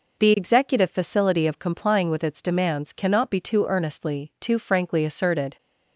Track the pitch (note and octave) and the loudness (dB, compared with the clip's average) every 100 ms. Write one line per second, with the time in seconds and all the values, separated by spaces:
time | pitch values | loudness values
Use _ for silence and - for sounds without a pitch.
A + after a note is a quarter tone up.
0 | _ _ G#3+ G#3 F3 A#3+ C#4 B3 F#3 - | _ _ 4 4 4 2 2 0 0 0
1 | F3 G#3 G3 F3 D#3 D3+ F3+ E3+ G#3+ G#3 | -2 0 2 2 0 -2 -6 -2 0 0
2 | E3+ D#3 D#3 - F3+ F3 F3+ D3 D3+ - | 0 -2 -4 -4 -2 0 0 -2 -6 -4
3 | F#3+ G3+ B3+ F#3 - G#3+ G3 F#3+ D#3+ - | 0 0 0 -2 0 0 0 -2 -4 -6
4 | D#3 C#3+ D3 _ - A#3 - F#3 F3+ E3 | -6 -6 -8 _ -2 -2 0 -2 0 0
5 | D#3 - F3+ D#3+ C#3 - _ _ _ | 0 -2 -2 0 -4 -10 _ _ _